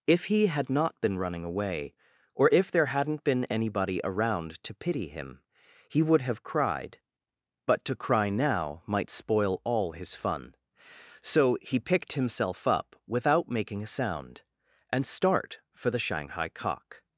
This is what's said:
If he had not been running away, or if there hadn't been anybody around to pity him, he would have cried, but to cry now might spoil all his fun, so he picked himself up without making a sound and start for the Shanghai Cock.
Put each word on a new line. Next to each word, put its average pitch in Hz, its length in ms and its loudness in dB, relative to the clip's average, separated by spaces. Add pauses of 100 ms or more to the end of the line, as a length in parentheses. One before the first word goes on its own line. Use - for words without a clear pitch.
If 175 180 4
he 214 220 4
had 147 220 -2
not 143 320 0
been 101 160 0
running 90 260 -4
away, 87 500 -4 (400)
or 139 180 4
if 180 200 4
there 160 160 2
hadn't 143 360 -2
been 127 220 2
anybody 104 580 -2
around 92 600 -2
to - 100 -12
pity 135 340 -4
him, 71 360 -12 (460)
he 151 120 2
would 156 200 4
have 127 220 -4
cried, 90 560 -4 (680)
but - 200 2
to 127 100 -2
cry 107 340 2
now 98 560 -2
might 104 260 0
spoil 104 520 0
all 107 280 0
his 82 240 -10
fun, 71 400 -4 (680)
so 131 400 2
he - 180 -2
picked - 340 -2
himself 117 540 -2
up 101 280 0 (120)
without 143 420 2
making 104 340 -4
a 107 40 -8
sound 76 560 -4 (480)
and 131 140 0
start - 560 0 (120)
for - 180 -2
the 117 80 -2
Shanghai 80 500 -4
Cock. - 540 -8 (140)